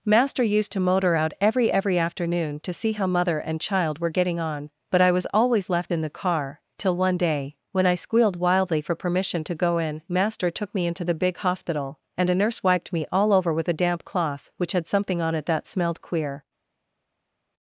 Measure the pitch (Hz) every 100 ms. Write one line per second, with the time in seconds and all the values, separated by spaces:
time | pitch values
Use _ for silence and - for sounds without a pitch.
0 | 214 214 277 - 233 208 208 196 180 185
1 | 185 165 160 - 208 254 233 196 196 175
2 | 165 - 170 175 156 147 - 175 220 214
3 | 190 180 180 156 - 160 - 196 165 156
4 | 170 175 180 170 160 147 147 _ _ 185
5 | 185 180 175 214 247 226 185 175 170 165
6 | 156 - 185 165 139 147 _ - 196 175
7 | 185 180 170 147 135 _ _ 190 180 180
8 | - 226 226 175 175 185 190 156 - 165
9 | 180 175 190 170 156 160 175 170 160 156
10 | - 180 208 - 180 - 208 185 175 170
11 | 175 160 180 175 185 180 - 151 139 135
12 | _ - 180 180 214 - 190 180 - 170
13 | 156 185 214 196 175 160 160 160 175 175
14 | - 190 160 139 _ _ 175 185 160 202
15 | 202 175 165 160 147 160 - 185 175 170
16 | - 170 147 139 _ _ _ _ _ _
17 | _ _ _ _ _ _